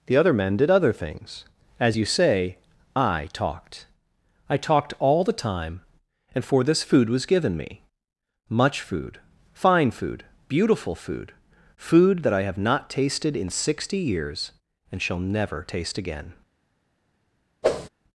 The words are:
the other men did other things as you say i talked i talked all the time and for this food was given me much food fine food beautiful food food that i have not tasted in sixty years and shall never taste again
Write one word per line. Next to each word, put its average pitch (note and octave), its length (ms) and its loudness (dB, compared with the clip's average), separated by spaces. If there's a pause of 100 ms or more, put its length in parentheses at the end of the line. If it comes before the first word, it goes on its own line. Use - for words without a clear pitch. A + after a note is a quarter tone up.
the B2 100 4
other E3 160 4
men G2 240 2
did D3 140 2
other F3 220 4
things - 520 -12 (340)
as A#2 180 2
you G#2+ 100 0
say G2 520 2 (380)
i F2+ 360 0
talked - 540 -8 (600)
i C#3+ 100 0
talked D3 400 0
all D3+ 260 2
the F3+ 80 0
time F2 500 -6 (520)
and B2+ 100 -4
for C3 200 2
this D3+ 200 0
food B2 260 4
was B2+ 160 -2
given D3 300 0
me - 280 -10 (640)
much B2 340 0
food C#2 380 -8 (340)
fine F3 380 4
food - 340 -8 (240)
beautiful F3 460 0
food - 380 -10 (440)
food F3 460 6
that A#2 100 2
i G2 100 2
have F#2+ 140 -4
not A2+ 320 -2
tasted C#3 480 -2
in F2+ 140 -4
sixty - 480 -4
years F2 540 -4 (380)
and F#2+ 120 -8
shall F2+ 160 -4
never F#2+ 480 -4
taste - 320 -6
again E2 380 -10 (1800)